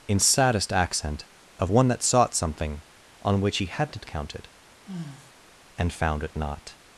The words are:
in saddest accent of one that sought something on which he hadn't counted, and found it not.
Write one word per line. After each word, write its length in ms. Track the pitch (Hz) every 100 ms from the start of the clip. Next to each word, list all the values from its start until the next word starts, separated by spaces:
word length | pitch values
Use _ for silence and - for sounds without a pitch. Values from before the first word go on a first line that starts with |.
| -
in 120 | 101
saddest 520 | - - 131 107 -
accent 520 | 98 87 - 76 73 - - - -
of 140 | 90
one 180 | 110 131
that 140 | 117
sought 320 | - 127 120
something 500 | - 82 76 78 73 - - - -
on 200 | 104 98
which 160 | 101
he 100 | -
hadn't 400 | 95 - 151 -
counted, 440 | - 80 73 - - - - - - 180 147 131 - - - - - -
and 160 | 87
found 300 | - 82 76
it 140 | 78 80
not. 400 | 73 71 - - -